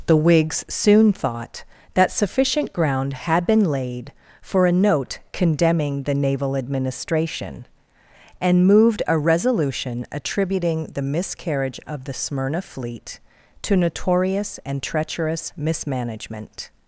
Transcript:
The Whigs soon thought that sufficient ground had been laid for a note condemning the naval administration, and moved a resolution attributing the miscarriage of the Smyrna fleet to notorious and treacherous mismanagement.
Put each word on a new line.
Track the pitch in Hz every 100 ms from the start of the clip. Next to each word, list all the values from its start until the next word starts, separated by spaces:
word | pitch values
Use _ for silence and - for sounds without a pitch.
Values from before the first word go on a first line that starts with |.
| -
The |
Whigs | 160 160 165 160 - -
soon | - 214 208 220
thought | 196 131 117 - - - - -
that | - 185
sufficient | - 196 - 269 302 -
ground | - 151 131 139
had | 135 - 170
been | 175 220 190
laid | 139 127 123 120 _ _ -
for | - 190
a | 180
note | 175 202 151 127 - -
condemning | - 170 151 165 170 147 139
the | 135
naval | 139 139 135 139
administration, | 135 127 139 131 - - 160 160 - 90 67 120 _ _ _ _ - - -
and | 180 180
moved | 185 208 226 214 -
a | 160
resolution | 151 165 233 220 139 - 127 120 -
attributing | - - - 185 190 170 160 160
the | -
miscarriage | 139 135 - - - 139 135 - -
of | 147
the | 131
Smyrna | - - 139 135 160
fleet | - - 120 117 - - _ _ _ -
to | -
notorious | 190 170 - - 180 185 196 208 -
and | 139 139
treacherous | - 160 160 - 160 160 - -
mismanagement. | 151 165 - 131 120 110 - 110 107 - - _